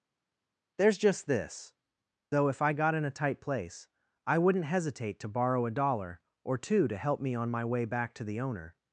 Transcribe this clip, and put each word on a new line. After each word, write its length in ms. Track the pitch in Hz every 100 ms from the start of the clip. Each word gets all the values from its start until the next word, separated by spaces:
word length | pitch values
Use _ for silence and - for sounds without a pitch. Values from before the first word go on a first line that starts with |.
| _ _ _ _ _ _ _ -
"There's 220 | 208 208
just 300 | 208 180 -
this, 460 | 120 76 - - _ _ _ _ _ _
though. 160 | 147 143
If 120 | 131
I 140 | 151
got 220 | 147 156 160
in 80 |
a 80 | 147
tight 280 | - 147 -
place 480 | - 131 87 - - _ _ _ -
I 140 | 160
wouldn't 240 | 180 190
hesitate 560 | 147 185 160 - 110 95
to 80 | 110
borrow 380 | 117 123 127 120
a 100 | 110
dollar 460 | 139 117 90 87 _ _
or 140 | - 127
two 300 | - 214 131
to 80 | 98
help 240 | 147 143
me 160 | 135 120
on 140 | 117
my 140 | 117
way 220 | 117 123 113
back 280 | 120 117
to 100 | -
the 160 | 107 104
owner." 360 | 135 101 80 _ _